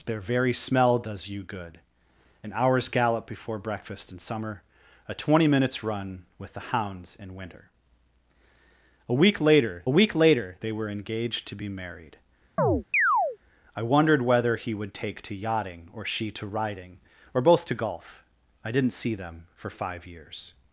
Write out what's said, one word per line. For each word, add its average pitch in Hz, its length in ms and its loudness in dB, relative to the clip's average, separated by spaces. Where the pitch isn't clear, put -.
"Their 110 140 -4
very 123 340 0
smell 123 460 4
does 104 300 -8
you 101 140 -8
good. 87 360 -12
An 104 100 -10
hour's 127 360 2
gallop 117 380 2
before - 320 -8
breakfast 101 520 -8
in 90 80 -14
summer, 110 440 -6
a 104 60 -8
twenty 156 340 4
minutes' 135 360 2
run 98 400 -6
with 101 140 -12
the - 180 -10
hounds 98 440 -4
in 95 200 -14
winter" 92 340 -16
A 120 40 2
week 185 260 6
later 135 500 6
week 196 240 6
later 147 480 4
they 110 120 -4
were 107 160 -4
engaged 110 580 -6
to - 80 -10
be 104 140 -8
married. 87 480 -12
I 104 80 -6
wondered 143 420 4
whether 120 340 2
he 113 160 -6
would 101 180 -8
take - 300 -8
to - 120 -10
yachting 95 600 -6
or 107 100 -12
she - 280 -6
to - 140 -10
riding 98 520 -6
or 127 60 2
both 170 260 6
to - 80 -4
golf. 104 480 -6
I 110 80 -8
didn't 127 220 2
see 117 220 -2
them 82 400 -10
for - 160 -10
five 90 360 -8
years. - 480 -14